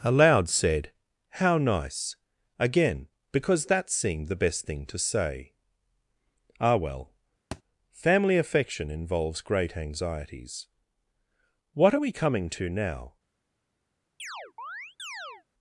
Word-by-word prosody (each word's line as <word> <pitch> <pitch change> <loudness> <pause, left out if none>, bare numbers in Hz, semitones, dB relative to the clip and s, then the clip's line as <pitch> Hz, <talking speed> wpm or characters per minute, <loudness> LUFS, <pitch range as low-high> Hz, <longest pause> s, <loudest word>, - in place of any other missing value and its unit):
Aloud 130 - +6
said:" 80 -3 +1 0.4
How 180 -3 +2
nice", 100 - -2 0.4
again 120 - +2 0.2
because 150 +4 +1
that 190 -1 +2
seemed 80 -8 -2
the - - -5
best - - 0
thing 70 -3 -9
to - - -10
say. 65 -3 -2 1.1
"Ah, 120 +1 +4
well, 70 - -6 0.8
family 190 +2 +3
affection 135 - -1
involves 80 0 -4
great 95 -5 -2
anxieties." 75 -5 -8 1.1
"What 190 - +6
are - - +4
we 285 -5 -1
coming 120 - -1
to 95 +1 -5
now 85 - -6
95 Hz, 100 wpm, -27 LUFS, -, 1.1 s, Aloud